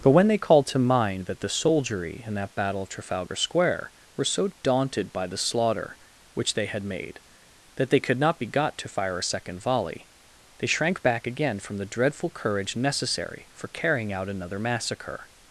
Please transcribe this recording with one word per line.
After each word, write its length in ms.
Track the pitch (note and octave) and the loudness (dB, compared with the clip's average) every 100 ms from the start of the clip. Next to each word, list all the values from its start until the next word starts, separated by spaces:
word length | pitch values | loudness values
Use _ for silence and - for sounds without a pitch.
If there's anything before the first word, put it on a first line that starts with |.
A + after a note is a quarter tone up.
But 80 | C#3 | 10
when 160 | D3+ G#3 | 8 8
they 100 | G#3+ | 4
called 300 | - D3+ C3 | 6 6 6
to 120 | C3+ | 2
mind 460 | B2 B2+ G#2+ F#2+ F#2 | 4 4 2 -2 -6
that 140 | F#2+ | -6
the 80 | G2+ | -4
soldiery 720 | - E3 D#3+ A#2+ G2+ E2 - | 0 2 2 2 -4 -6 -8
in 80 | A2+ | -6
that 220 | G2+ G2 | -6 -6
'Battle' 280 | - G2 G2 | -4 -2 -2
of 60 | F#2+ | -6
Trafalgar 460 | - - F#2 F2+ | -10 -6 -6 -4
Square 560 | F#2+ - E3 F3 G2+ - - - - | -4 0 2 2 0 -6 -18 -14 -4
were 80 | |
so 240 | C#3 - G3 - | -2 0 -2 0
daunted 500 | C3+ B2+ C3+ - F#2 | 2 2 2 -2 -4
by 140 | F#2+ F#2 | -4 -4
the 100 | F#2+ | -4
slaughter 600 | - A#2+ A#2 G2 D#2+ - - - - | -2 2 2 0 -6 -12 -20 -20 -8
which 220 | - - | -4 -2
they 100 | - | -2
had 180 | G2+ G#2+ | -4 -4
made, 360 | G2 F#2 - - - - - - - | -6 -8 -10 -14 -20 -20 -20 -20 -16
that 140 | - C3 | -4 2
they 100 | C#3 | 2
could 200 | - B2+ | 2 2
not 200 | D3+ - | 2 0
be 60 | |
got 320 | A#2 C#3+ D3+ - | -2 -2 -2 -6
to 120 | A2 | -6
fire 300 | - F#2+ F2+ | -4 -2 -2
a 60 | |
second 380 | - F#2+ - F#2 | -4 -4 -6 -6
volley, 460 | B2 B2+ E2+ - - - - - - - | 0 0 -2 -8 -14 -20 -20 -20 -20 -6
they 80 | B2+ | -2
shrank 360 | - D#3+ F#3 | 0 0 2
back 260 | B2+ A#2 B2 | 2 2 -4
again 320 | B2+ D3+ G2+ | -2 -2 -2
from 180 | - G2+ | -6 -6
the 80 | |
dreadful 440 | G2+ A#2 C3 - E3+ | -6 2 2 2 -8
courage 480 | - A2+ G2+ G2 A#2 | -2 -2 0 -2 -2
necessary 680 | C#3 - B2 - F2 - - | -2 0 -2 -4 -6 -10 -18
for 120 | - - | -14 -12
carrying 440 | - E3 C#3 G#2+ | -2 0 0 -2
out 160 | F#2+ F#2+ | -4 -4
another 300 | G2 F2 G2 | -6 -6 -4
massacre. 680 | A#2 A#2 - G#2+ - - - - - | -2 -2 -4 -8 -8 -12 -14 -20 -20